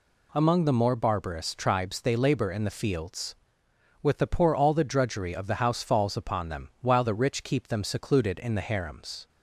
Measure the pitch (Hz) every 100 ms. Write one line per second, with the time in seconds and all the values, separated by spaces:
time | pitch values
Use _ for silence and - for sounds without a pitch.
0 | _ _ _ 147 156 175 151 120 120 123
1 | 113 104 95 82 - - 127 98 110 -
2 | 120 117 135 135 101 98 104 - 110 85
3 | 80 - - - _ _ _ _ _ _
4 | 147 - 135 - 170 139 147 156 135 135
5 | 123 - 90 87 98 104 120 117 - 117
6 | 101 - - 95 82 73 65 _ 120 123
7 | 120 104 135 - - 131 _ 113 98 123
8 | - 139 104 90 117 107 - 104 80 67
9 | - - - _